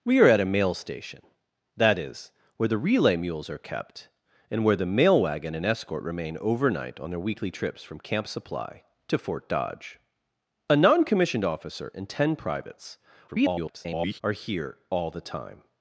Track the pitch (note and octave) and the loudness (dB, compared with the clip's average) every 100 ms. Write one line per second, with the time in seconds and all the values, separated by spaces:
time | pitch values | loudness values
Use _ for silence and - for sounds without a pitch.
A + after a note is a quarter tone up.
0 | A#3+ C4 E3+ G#2+ F#2+ G2 G2 F2 - B1+ | 4 8 8 8 4 2 2 0 -8 -10
1 | - C2+ _ _ _ _ _ - A2 F2+ | -12 -18 _ _ _ _ _ 2 4 4
2 | C#2 A#1+ - _ _ _ A2 G#2+ D#3 B3 | -4 -12 -20 _ _ _ 0 0 2 4
3 | C3 F2 F2 D#2+ D2+ D2 - A#1+ - - | 4 2 -2 -6 -8 -12 -8 -10 -10 -16
4 | - _ _ _ _ A2+ G#2+ G2 F2+ G#2 | -20 _ _ _ _ 2 2 4 2 4
5 | F3+ E3+ F2 D2+ D#2+ D#2+ F#2+ A#2 - D#2 | 4 4 2 -2 -6 -2 -2 -2 -4 -6
6 | D2+ E2+ D#2+ E2 G#2+ A#2 C3+ E2 B1+ - | -6 -6 -6 -4 -2 0 0 0 -6 -10
7 | D#2+ F2 G2 G2+ G2 - F2+ - - D#2 | -8 -6 -6 -4 -6 -4 -8 -8 -16 -16
8 | - G#2+ G#2+ - - C#2 A1 - _ _ | -6 -6 -4 -10 -8 -8 -8 -14 _ _
9 | - D#3 - D#2 _ D2+ G1+ G1+ - - | -6 -4 -4 -8 _ -4 -4 -8 -16 -20
10 | _ _ _ _ _ _ - D3 F3+ E4+ | _ _ _ _ _ _ 0 4 6 6
11 | D#4 G3 F3 A#2+ F#2 D#2+ D#2 - C#2 - | 4 2 2 0 -2 -4 -10 -12 -12 -10
12 | F#2+ - D3 D#3 - C#2+ - - - - | -10 -2 -2 -2 -4 -6 -8 -18 -20 -20
13 | _ _ _ - B2+ F2 D#2+ - E2+ E2 | _ _ _ -2 0 0 -4 -8 -8 -4
14 | F2 - G#2+ G#2 - F#2 C#2 - _ F2+ | -4 -4 -4 -4 -4 -4 -6 -12 _ -4
15 | E2 E2 - D2+ B1+ G2 _ _ | -4 -8 -10 -10 -10 -18 _ _